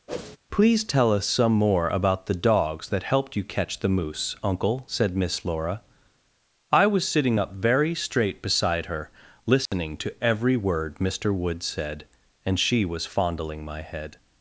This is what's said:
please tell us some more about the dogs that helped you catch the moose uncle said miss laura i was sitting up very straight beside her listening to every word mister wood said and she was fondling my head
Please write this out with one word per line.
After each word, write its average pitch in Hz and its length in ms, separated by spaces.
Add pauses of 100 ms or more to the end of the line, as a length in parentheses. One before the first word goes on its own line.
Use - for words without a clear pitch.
(520)
please 220 300
tell 127 300
us 101 140
some 113 260
more 101 340
about 95 400
the 95 80
dogs 87 540
that 98 160
helped 135 320
you 98 80
catch - 340
the 98 100
moose 85 540
uncle 104 440
said 98 280
miss 92 300
laura 85 380 (920)
i 175 140
was 202 200
sitting 127 320
up 95 180
very 131 420
straight - 460
beside 85 440
her 78 240 (340)
listening 92 520
to - 260
every 120 340
word 80 440
mister 95 320
wood 87 320
said 76 420 (380)
and 95 160
she 117 240
was 82 220
fondling 80 580
my 76 160
head 78 380 (220)